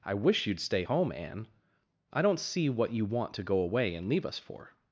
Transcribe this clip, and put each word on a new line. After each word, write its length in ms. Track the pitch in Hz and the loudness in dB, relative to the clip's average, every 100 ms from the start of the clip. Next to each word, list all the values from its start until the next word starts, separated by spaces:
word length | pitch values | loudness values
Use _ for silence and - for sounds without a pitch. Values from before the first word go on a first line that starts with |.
I 100 | - | -2
wish 340 | 101 131 214 104 | 2 2 2 0
you'd 120 | 92 | -2
stay 240 | - 101 | 0 -2
home, 300 | 87 151 160 | 2 0 0
Anne. 360 | 82 78 101 110 _ _ _ _ _ _ | -2 -8 -10 -12 _ _ _ _ _ _
I 100 | 139 | 2
don't 180 | 196 180 | 2 2
see 300 | - 185 151 | -2 0 2
what 220 | 117 113 | 2 0
you 140 | 113 | 2
want 300 | 101 117 110 | 0 0 -2
to 100 | - | -6
go 140 | 92 95 | 0 2
away 340 | 87 117 110 | 2 2 0
and 140 | 85 92 | -2 0
leave 160 | 160 | 0
us 140 | 69 - | -2 -10
for." 400 | - - - _ _ | -12 -16 -16 _ _